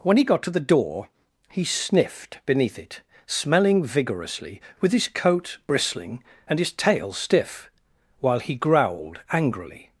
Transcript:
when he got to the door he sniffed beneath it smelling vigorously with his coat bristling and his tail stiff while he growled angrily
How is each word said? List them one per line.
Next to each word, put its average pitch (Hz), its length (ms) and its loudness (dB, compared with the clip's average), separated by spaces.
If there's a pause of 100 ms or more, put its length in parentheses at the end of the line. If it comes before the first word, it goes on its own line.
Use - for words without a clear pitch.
when 196 140 6
he 285 60 6
got 185 200 2
to 180 80 -4
the 175 80 0
door 104 500 2 (400)
he 185 140 -4
sniffed - 840 -2
beneath 131 340 0
it - 220 -18 (240)
smelling 190 580 2
vigorously 101 800 -4 (180)
with 185 120 2
his 240 160 0
coat - 500 0 (100)
bristling 113 560 -4 (240)
and 156 120 0
his 170 120 -2
tail 127 420 0
stiff - 560 -2 (500)
while 123 200 0
he 135 160 -6
growled 98 640 0 (120)
angrily 110 580 -2 (100)